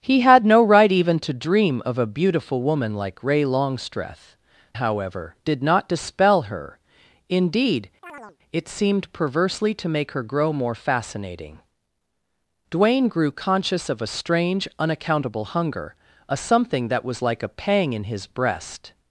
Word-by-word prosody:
He 265 -1 +4
had 255 -2 +9
no 220 +2 +8
right 210 -1 +8
even 175 -3 +3
to 150 - -5
dream 160 - +1
of 125 0 -3
a 120 - +1
beautiful 145 - -1
woman 135 -7 -1
like 100 -1 -8
Ray 145 +2 +2
Longstreth. 130 -2 -5 0.4
However, 95 -7 -5
did 150 -4 -2
not 175 +6 +3
dispel 190 +2 +2
her; 100 - -12 0.5
indeed, 185 +8 0 0.6
it 165 +1 -4
seemed 200 -3 -1
perversely 180 +7 -1
to 185 - -7
make 150 -3 -3
her 135 - -5
grow 145 +7 -1
more 125 -6 -3
fascinating. 100 -10 -6 1.1
Duane 230 +8 +3
grew 165 -8 0
conscious 190 +2 -2
of 120 - -4
a 110 - -4
strange, 175 - -1
unaccountable 150 -8 -2
hunger, 170 +4 -5 0.3
a - - -2
something 220 - 0
that 125 -1 -2
was 125 -3 -7
like 120 -2 -2
a - - -5
pang 200 -9 0
in 105 -2 -6
his 100 -2 -8
breast. 125 +4 -5
155 Hz, 150 wpm, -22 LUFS, 120-190 Hz, 1.1 s, had